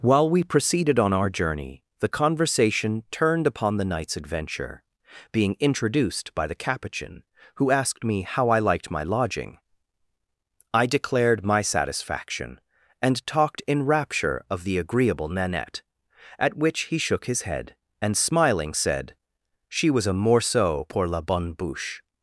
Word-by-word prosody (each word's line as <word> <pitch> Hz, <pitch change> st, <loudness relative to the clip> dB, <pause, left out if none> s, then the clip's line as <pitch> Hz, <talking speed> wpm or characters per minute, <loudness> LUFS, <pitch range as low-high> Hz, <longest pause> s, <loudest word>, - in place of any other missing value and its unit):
While 140 Hz, +6 st, +5 dB
we 180 Hz, 0 st, +4 dB
proceeded 160 Hz, -1 st, +2 dB
on 100 Hz, -1 st, +4 dB
our 95 Hz, +1 st, +2 dB
journey, 75 Hz, -7 st, -4 dB, 0.2 s
the -, -, 0 dB
conversation 140 Hz, -8 st, +2 dB
turned 160 Hz, 0 st, +2 dB
upon 105 Hz, -7 st, 0 dB
the 100 Hz, -, -1 dB
night's 90 Hz, -4 st, -4 dB
adventure, 75 Hz, +1 st, -7 dB, 0.5 s
being 100 Hz, -3 st, +1 dB
introduced 135 Hz, -, 0 dB
by -, -, -2 dB
the -, -, -8 dB
capuchin, -, -, -6 dB, 0.3 s
who 140 Hz, -1 st, +1 dB
asked 135 Hz, -2 st, +2 dB
me 105 Hz, -4 st, -1 dB
how 120 Hz, +6 st, 0 dB
I 115 Hz, -, +6 dB
liked 110 Hz, -1 st, +1 dB
my -, -, -4 dB
lodging; -, -, -3 dB, 1.1 s
I 115 Hz, +2 st, +5 dB
declared 120 Hz, -5 st, +2 dB
my 105 Hz, +1 st, +4 dB
satisfaction, 60 Hz, -9 st, -3 dB, 0.4 s
and 130 Hz, 0 st, +1 dB
talked 150 Hz, 0 st, +1 dB
in 145 Hz, -1 st, +1 dB
rapture 150 Hz, 0 st, +1 dB
of 95 Hz, -2 st, -5 dB
the 95 Hz, -1 st, -1 dB
agreeable 115 Hz, -6 st, 0 dB
Nanette, 90 Hz, -3 st, -4 dB, 0.6 s
at -, -, +1 dB
which 160 Hz, +1 st, 0 dB
he 165 Hz, -, -1 dB
shook 160 Hz, -, -1 dB
his 125 Hz, -1 st, -1 dB
head, -, -, -7 dB, 0.3 s
and 105 Hz, -1 st, 0 dB
smiling 140 Hz, -, +3 dB
said, -, -, -1 dB, 0.6 s
she 160 Hz, -, +2 dB
was 120 Hz, -6 st, +1 dB
a 100 Hz, -, +1 dB
morceau 115 Hz, +3 st, +3 dB
pour 90 Hz, -, -1 dB
la 85 Hz, -1 st, -3 dB
bonne 85 Hz, 0 st, -2 dB
bouche. 80 Hz, -, -7 dB
115 Hz, 150 wpm, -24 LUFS, 95-145 Hz, 1.1 s, I